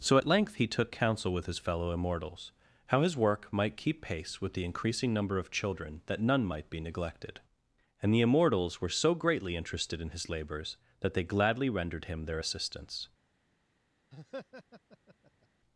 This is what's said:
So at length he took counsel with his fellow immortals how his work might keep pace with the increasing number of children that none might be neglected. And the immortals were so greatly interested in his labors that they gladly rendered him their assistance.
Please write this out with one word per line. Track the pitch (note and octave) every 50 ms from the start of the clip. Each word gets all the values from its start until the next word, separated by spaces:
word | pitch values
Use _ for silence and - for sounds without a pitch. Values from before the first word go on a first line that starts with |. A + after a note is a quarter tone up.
| -
So | - C3+
at | C3+ -
length | C#3+ F3 G#3 G#3 - -
he | - B2
took | A2 - - A2+ - -
counsel | - A#2+ A2+ A2 - - F#2 F2+
with | F2 E2
his | - E2+ -
fellow | - - E2+ E2+ E2+ F2
immortals | E2+ F2 F2 F2 F2 E2 - F2 F2+ - - - _ _ _ _ _ _ _
how | - - C3+
his | D#3 F#3 E3
work | C3 A2 G#2 G#2 - - - -
might | G2+ G#2 A2 -
keep | - - D3 D#3 -
pace | - - F#2 D#2+ D#2+ - - -
with | G2 F2+ -
the | F#2+ F2
increasing | F2 F2 - - A2+ A2+ - - B2 A2
number | G#2 G2+ F#2+ G2
of | F#2+ F2 -
children | - - - G2+ F#2 - E2+ D2+ D2+ E2+ _
that | - G2 G2
none | A2 B2 C#3 C#3 A2+
might | F2+ D#2+ D2+ D2+ _
be | - D#2+
neglected. | D#2+ E2 G#2 F#2+ F2 D#2+ - - - - - - _ _ _ _ _ _ _ _ _ _ _ _
And | - G#2 A2
the | A#2
immortals | A#2 A#2+ B2+ D#3 F3 D3+ A2+ F#2 F2+ E2+ - -
were | F#2 F2+
so | - - - D#3 F3
greatly | D#3+ D#3+ E3+ E3 A#2 F#2+ F2+ F2
interested | E2+ E2 - - F#2+ - - - D#2+
in | E2 D#2+
his | E2 F2 - -
labors | E2+ D#2+ D#2 D2+ D2+ D2+ D#2+ - - _ _ _ _ _
that | - F#2+ -
they | F#2+ F2
gladly | - G#2 G2+ G2+ A2 A#2 B2 C#3 C3
rendered | G#2+ F#2 E2+ E2+ E2+ D#2 -
him | - E2 D#2+ D#2+
their | D#2+ D#2+
assistance. | D#2+ D#2+ - - D#2 - - - - - - - - - - _ _ _ _ _ _ _ _ _ _ _ _ _ _ _ _ _ _ _ _ C#3 C#3 D3+ _ - C4+ G3 _ - B3 - _ - - _ _ A3 _ _ _ F3+ _ _ D#3+ _ _ _ _ _ _ _ _ _